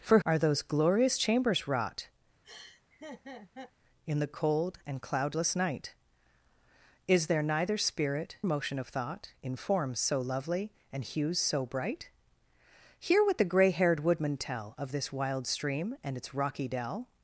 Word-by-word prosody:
For 220 -1 +7
are 160 0 +3
those 150 -3 +3
glorious 180 - +3
chambers 230 -2 +3
wrought, - - -2 2.0
In 150 -2 -1
the 150 - 0
cold 160 +3 -1
and 135 -2 -7
cloudless 150 +5 0
night? 185 0 -2 1.1
Is 180 -4 +4
there 155 -3 +2
neither 160 +8 0
spirit 150 -5 -1
motion 145 -6 -1
of 130 - -7
thought 125 0 -6
In 130 -1 -5
forms 135 - -1
so 140 +3 +2
lovely, 155 +11 -3 0.2
and 135 -2 -6
hues 155 +8 -2
so 140 -5 +2
bright? 215 - -5 0.9
Hear 395 +4 +5
what 395 -3 +2
the 210 - +4
gray 190 +2 +6
haired 170 -4 +3
woodmen 155 -4 +1
tell 115 -5 -6
Of 140 -2 -7
this 140 -1 -3
wild 135 -1 -3
stream 150 - -2
and 135 -2 -5
its 125 - -10
rocky 140 0 -2
dell. 130 - -5
150 Hz, 145 wpm, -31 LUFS, 135-180 Hz, 2.0 s, For